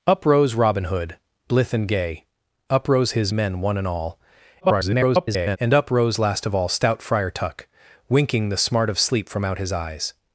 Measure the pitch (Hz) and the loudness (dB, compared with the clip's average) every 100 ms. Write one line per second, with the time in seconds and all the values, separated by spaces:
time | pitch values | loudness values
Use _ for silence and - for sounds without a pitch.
0 | - 185 151 143 143 113 113 101 90 95 | 2 2 4 4 4 4 2 2 -2 -4
1 | 85 - _ _ _ 120 120 117 104 101 | -4 -10 _ _ _ 0 2 -2 -2 -2
2 | 85 78 _ _ _ _ _ 131 - 131 | -2 -8 _ _ _ _ _ -2 2 2
3 | 123 117 101 107 101 92 98 101 95 87 | 2 0 -2 -2 -2 -2 -2 -2 -4 -4
4 | 82 - _ _ _ _ - 101 90 120 | -6 -10 _ _ _ _ 0 2 2 2
5 | 127 120 - 98 90 95 117 143 - 123 | 2 2 0 -2 -2 -2 2 2 2 0
6 | 117 110 107 95 110 98 90 - 117 113 | 0 0 -2 -2 -2 -2 -2 0 -2 -2
7 | - 110 95 - 82 - - _ - - | -2 -2 -2 -4 -8 -8 -20 _ -20 -20
8 | _ 131 147 117 107 95 - 117 110 98 | _ 0 2 0 -2 -2 0 0 0 -2
9 | - 120 95 104 98 95 92 90 82 78 | 0 -2 -2 -4 -4 -4 -4 -4 -6 -8
10 | - _ _ | -12 _ _